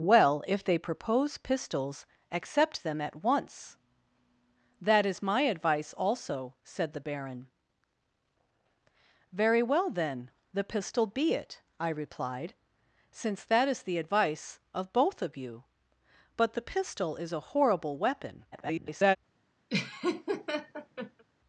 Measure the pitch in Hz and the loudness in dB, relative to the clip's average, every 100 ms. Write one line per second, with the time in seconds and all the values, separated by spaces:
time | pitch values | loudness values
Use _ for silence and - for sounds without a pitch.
0 | 165 226 147 147 - 196 - 165 - 160 | 8 8 8 4 0 -2 2 0 0 -6
1 | - 233 285 - - 262 - 151 135 139 | 0 0 0 -6 -4 -4 0 -4 -4 -8
2 | - _ _ 175 - - 302 - 165 151 | -18 _ _ -8 -2 2 2 0 -6 -4
3 | 147 156 202 269 - - - - _ _ | -6 -2 0 0 -2 -18 -20 -20 _ _
4 | _ _ _ _ _ _ _ _ 185 214 | _ _ _ _ _ _ _ _ 2 4
5 | 202 185 196 214 285 170 165 151 151 - | 4 -2 -2 0 0 0 2 0 -2 -2
6 | 190 254 - 139 131 _ - - 156 151 | 0 0 -4 -6 -6 _ -14 -4 -4 -4
7 | 147 143 135 127 131 _ _ _ _ _ | -6 -6 -6 -10 -14 _ _ _ _ _
8 | _ _ _ _ _ _ _ _ _ _ | _ _ _ _ _ _ _ _ _ _
9 | _ _ _ 185 220 233 240 294 381 175 | _ _ _ 0 4 4 4 2 2 0
10 | 156 131 123 _ _ 190 196 214 - - | -2 -4 -10 _ _ -4 -2 -4 -2 0
11 | 220 247 320 165 - - _ _ 165 151 | 0 0 0 0 -4 -18 _ _ -4 -4
12 | 147 - 127 127 170 _ _ _ _ _ | -8 -6 -6 -4 -8 _ _ _ _ _
13 | _ - 226 196 - 226 277 254 - 170 | _ -6 -4 -4 2 2 2 -2 -2 -4
14 | 156 208 180 156 - - _ 175 185 240 | 0 2 2 0 -10 -18 _ -8 -2 2
15 | 330 - 165 139 127 117 _ _ _ _ | 2 0 -6 -6 -10 -12 _ _ _ _
16 | _ _ _ - 170 - 233 381 381 - | _ _ _ -2 0 0 -4 -4 -4 -4
17 | 170 - 165 165 - 285 269 180 151 143 | -4 -4 -6 -6 -2 2 4 2 -2 -2
18 | 214 285 113 - - - 143 165 165 151 | -2 -2 -10 -12 -20 -12 -6 -6 -8 2
19 | 196 190 _ _ _ _ _ 202 - - | 4 2 _ _ _ _ _ -4 -4 -4
20 | 349 359 - - - 302 294 302 - - | -2 -2 -4 -6 -2 -6 -6 -16 -14 -12
21 | 247 _ _ _ | -14 _ _ _